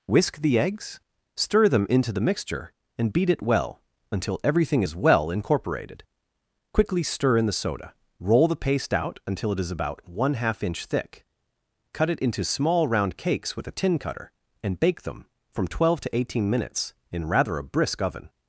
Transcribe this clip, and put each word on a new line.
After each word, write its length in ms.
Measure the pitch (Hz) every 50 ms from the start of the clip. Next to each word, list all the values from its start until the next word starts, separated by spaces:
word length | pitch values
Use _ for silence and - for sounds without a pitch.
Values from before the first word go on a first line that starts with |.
| _
Whisk 340 | - 101 151 185 - - 151
the 160 | 147 151 123
eggs, 420 | 110 123 185 208 214 - - - - _ _ _ _ _ _ _
stir 300 | - - - - 214 220
them 180 | 196 143 104 101 -
into 220 | 127 131 123 117
the 100 | 98 98
mixture, 520 | 104 160 202 - - - 80 67 - - _ _ _ _ _
and 160 | - 117 110 -
beat 160 | 170 190 175
it 120 | 175 -
well, 400 | - 113 117 92 67 58 - _ _ _ _ _ _ _
until 280 | - 95 - - 95 - -
everything 400 | 123 147 170 165 - 160 127
is 140 | 98 80 76
well 340 | 85 110 160 135 85 78 80
incorporated. 760 | 87 104 98 - 151 131 - 95 76 58 50 - - - - _ _ _ _ _ _ _ _ _ _ _ _ _
Quickly 320 | - - 214 - 185 180 156
stir 320 | - - - - 135 120
in 100 | 113 113
the 60 | 107
soda, 420 | 95 - - 85 71 - - - _ _ _ _ _
roll 300 | _ 87 95 110 123 156
the 80 | 160 165
paste 380 | 160 - 139 143 131 - - 104
out 260 | 82 85 87 - - _
until 240 | - 98 - - 107
it 80 | 101 90
is 100 | 90 85
about 300 | 90 76 78 71 69 - _
one 280 | - 85 95 123 143 147
half 300 | 113 120 113 107 - -
inch 220 | 90 85 - -
thick, 400 | - - 120 - - - - _ _ _ _ _ _ _ _ _ _ _ _ _ _
cut 180 | - - 160 160
it 100 | 165 -
into 240 | - 123 110 - 90
small 440 | - - - 143 156 175 175 160
round 300 | 123 113 107 101 95 -
cakes 380 | - - 180 147 - - - -
with 120 | - -
a 40 | -
tin 260 | - - - 190 175
cutter, 340 | - - 78 - - - - _ _ _ _ _ _ -
and 160 | 101 92 -
bake 220 | 147 185 175 -
them 240 | - - 58 58 - _ _ _ _ _
from 180 | _ - 95
twelve 320 | - - - 165 165 170 151
to 160 | - - -
eighteen 340 | 120 127 - - 123 104 101
minutes 440 | 117 127 - - _ - - - _ _ _ _
in 160 | - 85 80
rather 300 | 78 92 123 - 113 85
a 60 | 73 73
brisk 360 | 69 - 151 160 - - -
oven. 300 | 101 90 71 - - - _ _ _